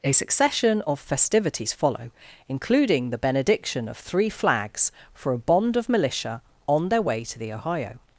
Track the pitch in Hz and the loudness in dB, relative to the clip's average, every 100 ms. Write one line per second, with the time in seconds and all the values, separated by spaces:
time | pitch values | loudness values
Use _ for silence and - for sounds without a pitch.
0 | - 135 - - 277 - 226 214 151 143 | 0 0 -2 0 0 2 2 2 -2 -6
1 | - 131 - 214 185 - - - 147 110 | -4 -2 2 2 0 -4 -6 0 -2 -2
2 | 117 _ - - - 135 - 262 269 143 | -10 _ -20 -20 -8 -8 2 2 4 2
3 | 123 113 135 135 135 214 - 135 113 107 | 0 -2 0 2 2 0 0 -6 -6 -10
4 | - 175 214 - 190 120 107 - - - | -4 0 0 2 2 2 -2 -6 -6 -8
5 | - - 143 123 - 175 233 240 233 233 | -20 -6 -4 -2 4 4 4 0 0 2
6 | 139 - - 117 _ _ - 151 180 226 | 2 -2 -8 -10 _ _ 0 0 2 0
7 | 175 113 117 117 110 107 156 170 107 127 | 2 -2 -6 -10 -8 -6 -4 -4 -6 -12
8 | _ | _